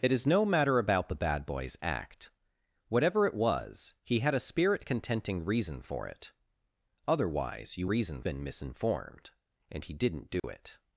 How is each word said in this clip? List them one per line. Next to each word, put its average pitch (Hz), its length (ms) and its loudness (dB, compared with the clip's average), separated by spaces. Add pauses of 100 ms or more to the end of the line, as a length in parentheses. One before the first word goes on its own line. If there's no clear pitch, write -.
It 127 100 4
is 127 140 2
no 185 200 6
matter 143 340 4
about 98 300 2
the - 60 -2
bad 73 300 0
boy's 65 340 -4
act. - 520 -6 (580)
Whatever 180 380 4
it - 80 -2
was, 73 580 0 (100)
he 120 160 2
had 139 140 2
a 131 60 2
spirit 185 480 0
contenting 107 600 -2
reason 90 360 0
for 55 260 -6
it. - 240 -14 (760)
Otherwise 73 720 -2
you 90 140 -2
reason 92 380 0
been 69 180 -2
misinformed, 113 880 -4 (400)
and 78 140 -8
he 78 100 -10
didn't 78 380 -2
do - 160 -4
it. - 300 -14 (180)